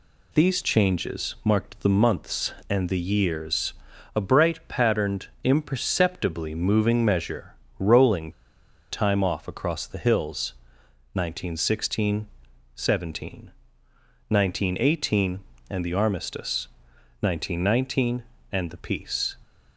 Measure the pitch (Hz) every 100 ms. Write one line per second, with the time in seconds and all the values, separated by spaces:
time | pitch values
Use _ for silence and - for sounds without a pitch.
0 | _ _ _ - 180 180 - - 98 90
1 | - - - - 107 101 - - 101 98
2 | 120 87 - - - - - 101 92 92
3 | 87 104 95 80 80 - - - - -
4 | - - 98 135 165 160 - - 117 107
5 | 101 98 - - 127 147 - 127 - -
6 | 180 - 95 82 78 80 92 107 110 117
7 | 113 90 - 76 - - - - 95 120
8 | 131 90 80 - _ _ _ _ _ -
9 | 104 101 95 78 - - 90 85 - 85
10 | 120 104 78 - - - - - _ _
11 | _ 92 87 - 90 82 - 107 - -
12 | 104 104 107 - - - _ - - 101
13 | 85 78 85 - 95 - _ _ _ _
14 | _ _ _ 104 95 - 95 90 135 160
15 | - 104 95 92 - - - 95 87 90
16 | 107 90 - - - - - - - -
17 | - _ 98 82 - 85 92 120 131 -
18 | 120 120 - - - 95 87 - - 95
19 | - - - - - _ _